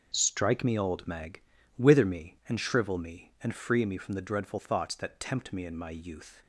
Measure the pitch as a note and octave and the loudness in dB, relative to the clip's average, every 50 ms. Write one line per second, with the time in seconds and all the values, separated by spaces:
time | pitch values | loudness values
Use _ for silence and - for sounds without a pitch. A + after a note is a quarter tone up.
0 | _ _ - - - - - - G#2 G2+ B2+ - - B2 A2+ G#2+ G2 F#2 F2+ E2 | _ _ -2 -2 -2 0 0 2 2 2 2 2 2 0 0 2 0 0 -2 -4
1 | - - E2+ E2 D#2+ D#2+ F#2 - _ _ _ _ _ _ _ - A#2+ C#3 D3+ C#3 | -4 -8 -8 -8 -8 -12 -14 -18 _ _ _ _ _ _ _ 6 8 10 10 10
2 | G#2+ F#2+ F2+ E2 D#2 F2 - _ _ - A#2+ G#2+ - - - B2+ G#2 G2 F#2+ F2 | 8 4 0 -6 -10 -14 -20 _ _ -4 -4 -4 -2 2 2 2 2 2 -2 -4
3 | E2 E2 E2 F2+ - - _ _ - A#2+ - - - - A#2+ A#2+ A2+ G2+ F#2+ F2+ | -4 -8 -12 -16 -20 -20 _ _ -6 -6 -4 -4 0 2 2 2 2 0 -2 -6
4 | - - G2+ F#2+ F#2 F#2 G#2+ G2+ G2 - - G2+ - - A2+ F#2 E2 - - - | -6 -6 -6 -6 -4 -2 -4 -4 -4 -4 -8 -8 -4 -2 -2 -2 -2 -4 -6 -8
5 | - - - _ - - C#3 B2+ - - - F#2 F2+ E2+ E2 E2 E2+ E2 E2 E2 | -8 -10 -8 _ -6 -4 -4 -6 -6 -6 -8 -8 -8 -8 -8 -8 -8 -8 -10 -10
6 | E2 F2+ D#2+ D2+ - - - - _ | -10 -12 -12 -14 -16 -20 -20 -20 _